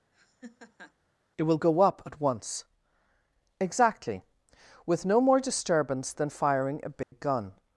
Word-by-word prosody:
"It 160 - -1
will 160 0 +3
go 165 +2 +3
up 195 -3 +5
at - - -16
once!" 125 -9 -3 0.9
"Exactly. 190 - +1 0.6
With 170 +2 -1
no 210 +4 +5
more 265 +1 +6
disturbance 150 - -1
than 150 -1 -3
firing 140 0 -1
a - - -9
big 130 -2 -12
gun." 120 -9 -3
155 Hz, 125 wpm, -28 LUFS, 135-185 Hz, 0.9 s, more